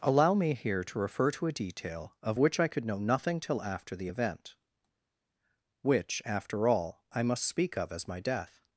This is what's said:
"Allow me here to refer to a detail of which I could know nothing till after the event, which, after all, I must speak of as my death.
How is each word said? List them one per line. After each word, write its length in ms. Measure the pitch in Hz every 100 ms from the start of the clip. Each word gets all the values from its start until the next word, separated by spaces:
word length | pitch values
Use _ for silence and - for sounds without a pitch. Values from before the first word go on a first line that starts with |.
"Allow 300 | - 139 160
me 220 | 202 165
here 280 | 127 113 95
to 160 | 90 -
refer 300 | 98 - 135
to 160 | -
a 60 | 165
detail 640 | 151 95 - 87 82 80 _
of 160 | 110 110
which 200 | 151 -
I 80 | 165
could 160 | -
know 140 | 113 101
nothing 420 | 104 131 170 170
till 200 | - 123
after 360 | 98 95 - 92
the 100 |
event, 500 | 92 104 113 78 - - _ _ _ _ _ _ _ _ _ _ _ _
which, 420 | 139 123 - -
after 420 | 123 104 - 104 113
all, 360 | 107 85 - _
I 100 | 120
must 240 | 120 123
speak 320 | - - 180 -
of 160 | 82
as 140 | 85 -
my 120 | 92
death. 440 | 110 123 85 _ _